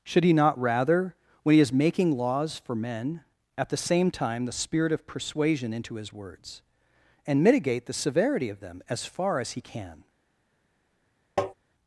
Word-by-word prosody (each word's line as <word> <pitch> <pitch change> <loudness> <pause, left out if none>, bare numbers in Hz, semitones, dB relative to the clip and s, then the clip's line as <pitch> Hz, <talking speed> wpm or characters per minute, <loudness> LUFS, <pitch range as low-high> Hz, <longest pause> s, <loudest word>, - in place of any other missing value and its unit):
Should 180 - +2
he 175 -1 +7
not 150 -3 +4
rather, 155 +9 +1 0.3
when 150 - +5
he 155 - +10
is 145 -4 +4
making 160 +2 +2
laws 135 +5 -2
for 125 - -6
men, 120 +8 -6 0.3
at 135 - -3
the 145 - -3
same 180 +5 +2
time 125 -6 -4
the 120 - -6
spirit 160 +6 -1
of 155 - -3
persuasion 150 -3 -2
into 115 0 -9
his 105 -1 -11
words, 100 -5 -15 0.6
and 145 +1 +2
mitigate 220 - +4
the 130 - -9
severity 210 - 0
of 100 0 -13
them 90 -2 -16
as 120 -2 -5
far 185 -2 -2
as 110 -4 -5
he 125 - -10
can? 95 -11 -14
135 Hz, 165 wpm, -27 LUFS, 120-160 Hz, 0.6 s, he